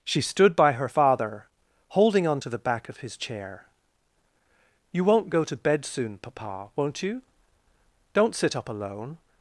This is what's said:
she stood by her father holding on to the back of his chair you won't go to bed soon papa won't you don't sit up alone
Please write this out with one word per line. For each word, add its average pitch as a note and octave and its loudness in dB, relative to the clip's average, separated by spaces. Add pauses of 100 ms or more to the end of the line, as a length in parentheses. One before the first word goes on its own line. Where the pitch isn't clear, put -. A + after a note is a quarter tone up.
she - -2
stood F#3+ 4
by D3 6
her B2 -6
father A#2 0 (420)
holding G3 4
on D3 0
to - -10
the A#2 -6
back A#2 -4
of - -14
his - -12
chair G2 -12 (1300)
you F3+ 0
won't G#3 4
go D#3+ 2
to - -6
bed D3 0
soon G#2+ -6
papa G2+ -12
won't C#3+ -2
you A3+ -6 (920)
don't G#3 4
sit D#3+ 0
up A#2+ -6
alone G#2+ -8 (220)